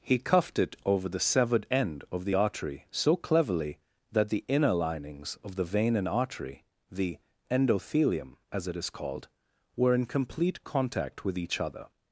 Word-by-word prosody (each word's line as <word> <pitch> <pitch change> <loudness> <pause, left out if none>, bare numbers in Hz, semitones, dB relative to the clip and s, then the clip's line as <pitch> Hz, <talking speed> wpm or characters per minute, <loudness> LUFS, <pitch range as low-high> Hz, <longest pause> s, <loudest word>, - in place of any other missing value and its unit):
He 130 - +4
cuffed 175 +7 +3
it - - +1
over 100 -1 +2
the 95 - -5
severed 120 0 +4
end 125 - 0
of 90 0 -4
the 100 -1 +1
artery, 95 -8 0
so 155 +4 +4
cleverly 95 - +1 0.3
that 105 -1 +3
the 105 - -2
inner 145 -1 +4
linings 75 -4 -3
of 100 -2 -11
the 95 - 0
vein 105 +6 +2
and 95 -2 0
artery, 115 - -3 0.3
the 90 -5 -3 0.3
endothelium 130 - +2
as - - -4
it - - -4
is - - -3
called, 70 - -7 0.5
were 125 0 +5
in 125 0 +1
complete 145 +8 -1
contact 130 -6 -2
with 95 -2 -1
each 85 -1 -2
other. - - -5
105 Hz, 170 wpm, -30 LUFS, 90-130 Hz, 0.5 s, were